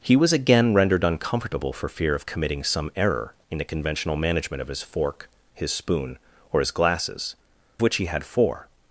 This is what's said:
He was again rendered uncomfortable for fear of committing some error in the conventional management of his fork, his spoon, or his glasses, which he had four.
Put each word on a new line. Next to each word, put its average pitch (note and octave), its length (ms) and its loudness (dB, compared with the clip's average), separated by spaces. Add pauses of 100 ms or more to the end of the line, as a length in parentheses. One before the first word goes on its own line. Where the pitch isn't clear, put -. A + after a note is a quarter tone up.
He B2 120 6
was D#3+ 180 4
again B2 400 4
rendered F#2+ 300 4
uncomfortable D#2+ 680 -2
for - 140 -6
fear D2+ 280 -2
of C#2+ 100 -8
committing D2 380 -4
some D2+ 320 -2
error E2 400 -2 (160)
in D#2+ 80 -6
the D#2 60 -4
conventional D#2 500 -4
management D#2 460 -2
of C2 60 -6
his D2 140 -8
fork, - 480 -6 (240)
his - 180 -6
spoon, C#2 460 -4 (340)
or D#2 80 2
his - 120 -2
glasses, - 640 -2 (460)
which A2+ 140 2
he G2 100 -2
had D2+ 180 -6
four. - 440 0 (220)